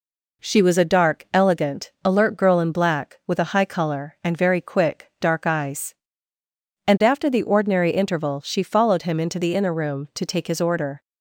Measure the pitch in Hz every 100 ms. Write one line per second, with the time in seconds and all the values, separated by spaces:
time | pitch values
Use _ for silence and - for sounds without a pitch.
0 | _ _ _ _ - 220 180 175 170 185
1 | 165 - - 190 190 175 147 139 - _
2 | 190 196 214 - 190 175 165 160 170 147
3 | - - - 175 170 196 196 - 160 139
4 | 147 _ 175 165 180 180 - 202 160 -
5 | - _ 170 160 170 156 143 147 - _
6 | _ _ _ _ _ _ _ _ - 202
7 | 220 277 311 247 - 202 208 185 175 185
8 | 196 165 151 139 - - 180 214 233 175
9 | 180 160 165 175 175 175 190 165 151 139
10 | 143 - 175 175 - 165 170 170 143 143
11 | _ _